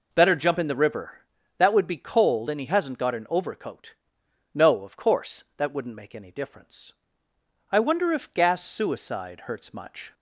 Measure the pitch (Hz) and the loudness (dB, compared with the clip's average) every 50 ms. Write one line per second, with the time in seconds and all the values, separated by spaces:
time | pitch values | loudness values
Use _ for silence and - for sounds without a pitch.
0 | _ _ _ 165 170 190 175 143 139 170 170 170 165 147 135 123 151 151 - 110 | _ _ _ 4 4 4 4 2 0 0 0 0 -2 -2 0 2 2 2 2 -2
1 | 82 - - - _ _ _ _ _ _ _ _ 175 202 214 214 180 160 175 143 | -8 -8 -16 -20 _ _ _ _ _ _ _ _ 4 4 4 2 0 0 -8 -10
2 | - - - 226 214 160 123 110 113 127 151 147 131 117 175 202 160 139 131 - | -10 0 2 4 4 4 2 0 -2 -6 -6 -6 -4 0 0 0 0 -2 -6 -2
3 | 127 123 120 113 110 - 165 180 180 143 - _ - 117 95 _ - - - _ | -2 -2 -2 -4 -6 -2 -2 -2 -2 -4 -10 _ -12 -14 -14 _ -20 -20 -20 _
4 | _ _ _ _ _ _ _ _ _ _ _ 147 156 160 127 98 98 98 - - | _ _ _ _ _ _ _ _ _ _ _ 6 6 6 6 4 -4 -14 -16 -2
5 | - 233 185 101 - - - - - _ _ - 147 143 139 143 120 120 113 107 | 2 2 2 2 0 -6 -8 -8 -10 _ _ -4 -4 -4 -4 -6 -8 -8 -12 -12
6 | 104 - - 110 101 90 _ 143 139 - - - - _ - - - - _ _ | -16 -14 -16 -16 -16 -12 _ -10 -10 -10 -10 -20 -18 _ -12 -10 -10 -12 _ _
7 | _ _ _ _ _ _ _ _ _ _ _ _ _ _ - 208 226 285 330 339 | _ _ _ _ _ _ _ _ _ _ _ _ _ _ 0 2 2 2 0 0
8 | 359 339 330 269 - - _ - 170 175 180 175 - - - - 220 180 131 - | 0 0 0 -2 -4 -6 _ 2 2 2 2 0 -2 -2 0 0 0 -2 -2 -4
9 | - - 120 98 92 92 90 87 - - 117 101 - - - 98 87 - _ - | -4 -6 -6 -8 -8 -12 -14 -14 -10 -10 -10 -8 -10 -14 -14 -14 -14 -14 _ -16
10 | - - _ _ | -16 -16 _ _